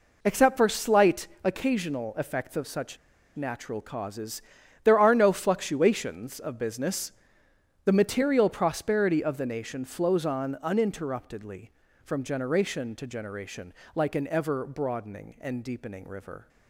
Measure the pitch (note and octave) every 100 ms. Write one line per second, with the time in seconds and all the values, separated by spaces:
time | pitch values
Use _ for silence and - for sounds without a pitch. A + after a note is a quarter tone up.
0 | _ _ G#3 - C4 C4 A3 - - G#3
1 | G3 - - - F#3+ F#3 C4 A#3+ E3+ C3+
2 | A2+ G#2+ C#3+ C3+ - D#3+ C3 D3+ B2+ -
3 | _ _ _ - C#3 A#2+ - A2 - B2+
4 | G2+ G#2 A2 - - - _ _ A3 A3
5 | G#3+ A#3+ G3+ F#3 - F#3 - C#3 F3+ A3
6 | A#2+ E2 B2 - D#3 A#2 A2+ A#2 D3 F#3+
7 | - _ _ _ _ _ _ _ - G3
8 | G3+ B3 C#4+ C4+ G3+ - E3+ - - G#3+
9 | G3 D#3 D3+ C#3 B2+ A2+ A2 C3+ B2+ -
10 | F3 F#3 D#3 C3 C3+ C3+ D#3+ G3+ G#3+ -
11 | D3 B2+ - A2 G#2 F#2+ A2+ _ _ _
12 | - D3 B2+ C#3 B2+ E3+ G3 D#3+ A#2+ G#2+
13 | C3 A#2+ G#2+ G2+ F#2+ - F2+ - - E3
14 | D3+ D3+ C#3 D#3+ D#3 C3+ C3 C#3 C3+ A#2
15 | G#2+ G2 G#2+ - C3 B2 A#2+ A#2+ A#2 F#2+
16 | F#2+ G2 F#2 G2 - _